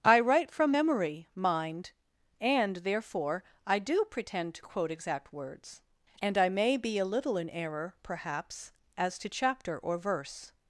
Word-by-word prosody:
I 225 +2 +11
write 270 +6 +5
from 305 -3 +3
memory, 215 - +2
mind, 170 -2 -1 0.5
and, 230 -7 +3
therefore, 185 -4 -2 0.2
I 195 +1 +3
do 340 - +2
pretend 185 - -5
to - - -13
quote 160 -1 -3
exact 150 -4 -5
words; 140 -2 -12 0.4
and 200 0 0
I 185 -1 +7
may 215 +8 +3
be 230 -5 -2
a 190 - +2
little 245 +2 0
in 165 -1 -4
error, 165 +1 -6
perhaps, 170 -5 -7 0.3
as 180 +1 -1
to 210 - -7
chapter 260 -9 -1
or 170 0 -2
verse. 175 -6 -4
190 Hz, 155 wpm, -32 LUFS, 165-235 Hz, 0.5 s, I